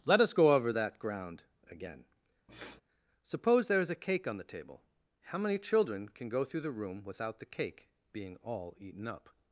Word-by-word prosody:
Let 205 +4 +8
us 235 -3 +6
go 155 -5 +8
over 120 -4 +4
that 110 -3 -2
ground 95 -6 -7 0.3
again. - - -13 1.2
Suppose 235 -1 +3
there 195 -1 +5
is 180 -2 0
a - - -1
cake 185 +2 -2
on 100 - -4
the 90 - -12
table. - - -14 0.4
How 170 - -5
many 205 0 +1
children 200 - +1
can 115 +3 -11
go 130 +4 0
through 160 +3 -5
the 155 -2 -4
room 100 -3 -8
without 110 +3 -7
the - - -13
cake - - -7 0.2
being 95 -4 -11
all 110 -7 -8
eaten 100 +2 -13
up? 115 - -10
115 Hz, 190 wpm, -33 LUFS, -, 1.2 s, Let